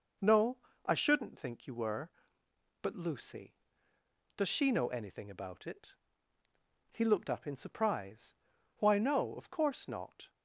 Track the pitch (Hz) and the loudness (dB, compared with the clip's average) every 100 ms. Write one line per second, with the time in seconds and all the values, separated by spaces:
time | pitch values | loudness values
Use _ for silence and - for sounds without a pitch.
0 | _ _ 196 214 226 254 _ _ - - | _ _ 4 6 4 -2 _ _ 0 2
1 | - 294 208 - 131 120 - 120 110 107 | 4 2 0 -8 -8 -8 -10 -4 -2 -2
2 | 165 _ _ _ _ _ _ _ 190 185 | -8 _ _ _ _ _ _ _ -6 -2
3 | 165 139 - 113 98 _ _ _ _ _ | -4 -4 -8 -10 -14 _ _ _ _ _
4 | _ _ _ - 196 - 269 202 123 120 | _ _ _ -4 -2 2 2 2 2 -2
5 | 104 117 104 95 95 90 165 - - - | -6 -10 -12 -8 -8 -8 -12 -12 -18 -20
6 | _ _ _ _ _ _ _ _ _ - | _ _ _ _ _ _ _ _ _ -2
7 | 226 202 - 117 - 139 180 - 220 135 | 2 2 2 -6 -6 -8 -12 -2 -2 0
8 | 98 107 - _ _ _ _ _ 208 208 | -6 -14 -16 _ _ _ _ _ 4 6
9 | 233 277 117 - - - 302 - - 104 | 4 2 0 -4 -8 0 0 0 -6 -6
10 | 92 - - _ | -6 -14 -20 _